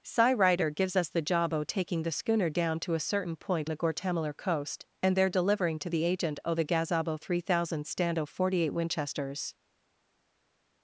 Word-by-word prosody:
"Cy 235 Hz, +2 st, +4 dB
Ryder 185 Hz, -7 st, +4 dB
gives 185 Hz, +5 st, -1 dB
us 175 Hz, -4 st, +2 dB
the 170 Hz, -, 0 dB
job 170 Hz, +1 st, +1 dB
o' 155 Hz, -1 st, +1 dB
taking 175 Hz, 0 st, -2 dB
the 165 Hz, +1 st, -2 dB
schooner 210 Hz, +2 st, +1 dB
down 165 Hz, 0 st, 0 dB
to 165 Hz, 0 st, -1 dB
a -, -, -1 dB
certain 180 Hz, +1 st, -1 dB
point 160 Hz, -3 st, -2 dB
the 160 Hz, -, -2 dB
Gortamalar 165 Hz, -1 st, -1 dB
coast 155 Hz, -7 st, -3 dB, 0.2 s
and 190 Hz, 0 st, +3 dB
there 190 Hz, 0 st, +4 dB
delivering 180 Hz, -3 st, +1 dB
to 175 Hz, -, -5 dB
the 165 Hz, -1 st, 0 dB
agent 170 Hz, -4 st, 0 dB
o' 170 Hz, -, 0 dB
the 165 Hz, -1 st, 0 dB
gazabo 165 Hz, -1 st, 0 dB
three 175 Hz, +3 st, -2 dB
thousand 170 Hz, -4 st, 0 dB
stand 170 Hz, -2 st, -1 dB
o' 155 Hz, -, 0 dB
forty 185 Hz, +2 st, 0 dB
eight 155 Hz, -, -1 dB
Winchesters. 145 Hz, -4 st, -3 dB
170 Hz, 190 wpm, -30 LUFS, 160-185 Hz, 0.2 s, Cy